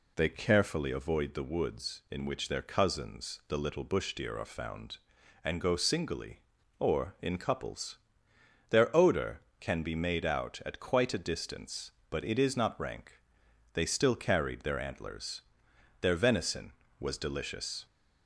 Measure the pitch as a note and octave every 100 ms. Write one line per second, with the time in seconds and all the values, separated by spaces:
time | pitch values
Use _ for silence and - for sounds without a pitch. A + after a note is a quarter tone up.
0 | _ - D#2+ - - G#2 F#2+ D#2+ C#2 C2
1 | C2 D#2+ C#2+ C#2+ C2 E2+ C#2 G#1+ - -
2 | _ C#2 C#2 C#2 - C2+ - - F#2+ D2+
3 | A1 G#1 - - _ D2+ D2 C#2+ C2+ F#2+
4 | - - A#1+ A1 A1 - A1+ G#1 A1 -
5 | _ _ - - - E2+ F2+ F2 - D#3+
6 | D#3+ C2+ A1 A1+ _ _ _ _ C3+ D2
7 | B1+ - F2 F2+ - B2+ A1+ - - -
8 | _ _ _ _ - _ _ A2 A2+ D#3+
9 | F3+ E2 A1 A1+ _ _ - E2+ D#2+ D#2+
10 | F2 E2+ D#2+ C#2+ B1 - - - - B2+
11 | B2+ G2+ E2+ E2 - - - - - _
12 | _ D#2 - A2+ C3+ B2 G#2+ - C2+ A1+
13 | - - _ _ _ _ _ - E2 -
14 | C3+ A#2 - F2+ C#2 A#1+ D2 C#2 C2+ B1+
15 | G1+ G#1 - - _ _ _ _ _ _
16 | F#2 E2+ A#2+ G#2 - - G1+ - _ _
17 | C#2 C#2 D2+ C#2 - - - - - _
18 | _ _